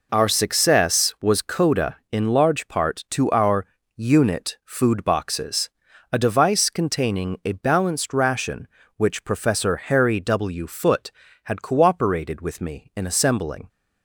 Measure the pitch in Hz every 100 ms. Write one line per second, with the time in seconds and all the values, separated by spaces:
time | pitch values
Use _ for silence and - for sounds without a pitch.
0 | _ 110 110 - 104 - - 135 85 -
1 | - - 101 104 - - 175 104 71 -
2 | _ 107 110 123 156 147 - 95 80 -
3 | - - 127 117 104 101 - _ _ -
4 | 117 151 123 85 - - _ - 123 110
5 | 92 78 - - - - - _ _ -
6 | _ 123 117 110 165 208 - - 165 -
7 | 123 95 92 90 - 95 131 165 185 151
8 | - 135 131 123 - 65 - _ _ -
9 | 107 - - 104 117 104 101 113 - 135
10 | 123 107 92 107 104 85 82 - - 117
11 | - _ _ _ - 104 - 131 170 180
12 | 107 87 78 78 85 - 85 73 _ -
13 | 90 - 139 120 80 65 98 _ _ _